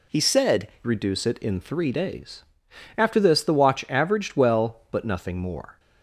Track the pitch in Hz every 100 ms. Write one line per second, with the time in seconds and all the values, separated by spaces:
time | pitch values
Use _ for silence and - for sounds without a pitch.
0 | _ 156 - 262 254 107 - _ 120 110
1 | 101 95 117 120 117 92 - 147 160 120
2 | 190 - - - _ _ _ - - -
3 | 220 220 196 151 - 151 135 131 - 131
4 | 160 214 196 - 123 113 113 - _ 104
5 | 113 90 - 90 90 82 - _ _ _